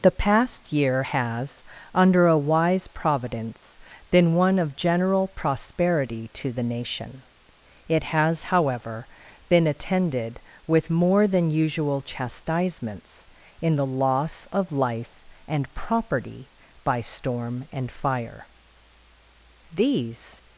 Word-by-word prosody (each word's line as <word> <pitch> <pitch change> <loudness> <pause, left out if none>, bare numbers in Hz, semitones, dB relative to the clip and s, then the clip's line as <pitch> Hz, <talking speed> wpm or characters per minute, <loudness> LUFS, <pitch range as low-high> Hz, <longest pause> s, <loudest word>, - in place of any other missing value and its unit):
The 185 - +8
past 220 +6 +1
year 135 -3 +2
has, 125 -1 -3 0.3
under 185 -1 +6
a 165 -1 +6
wise 165 +5 +2
Providence, 125 -7 -4 0.3
been 175 -2 +6
one 185 +2 +4
of 155 -6 -1
general 185 +3 +2
prosperity 140 -7 -2
to 135 -3 -4
the 125 +1 -4
nation. 120 +2 -5 0.7
It 160 -1 +2
has, 160 0 +1
however, 125 - -1 0.4
been 170 -2 +6
attended 145 -7 -1 0.3
with 160 0 +2
more 180 +5 +4
than 180 -5 +2
usual 155 -2 0
chastisements 135 - -4 0.3
in 165 -1 +2
the 140 -1 0
loss 135 +3 -1
of 195 -2 -1
life 120 -5 -3 0.3
and 145 -4 -3
property 225 - -3 0.3
by 120 - +1
storm 120 +1 -5
and 130 -4 -5
fire. 130 -5 -4 1.3
These 160 - -1
150 Hz, 110 wpm, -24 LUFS, 125-175 Hz, 1.3 s, The